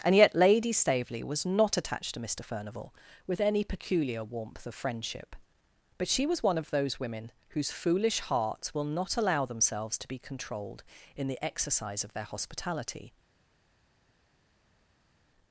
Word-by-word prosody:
And 175 +3 +6
yet 210 +1 +10
Lady 210 +7 +7
Staveley 125 - +2
was 150 +3 -2
not 200 +2 +4
attached 180 - -3
to - - -7
Mister 115 -2 -4
Furnival 105 -2 -9 0.3
with 180 -1 -2
any 210 0 +3
peculiar 155 - -2
warmth 110 0 -10
of 120 - -8
friendship; 115 -3 -6 0.6
but 180 - -2
she 265 +9 +3
was 340 +2 0
one 180 - +3
of 160 - -5
those 140 -3 0
women 115 -3 -7 0.2
whose 145 -2 -2
foolish 195 +6 +2
hearts 110 +7 -2
will 150 -1 -2
not 170 +6 -2
allow 185 - +2
themselves 110 -2 +1
to - - -10
be 130 - -7
controlled 120 -6 -9 0.3
in 140 -1 -4
the 130 -1 -4
exercise 105 -10 0
of 105 +2 -15
their 110 - -5
hospitality. 105 - -6
140 Hz, 150 wpm, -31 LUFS, 115-185 Hz, 0.6 s, yet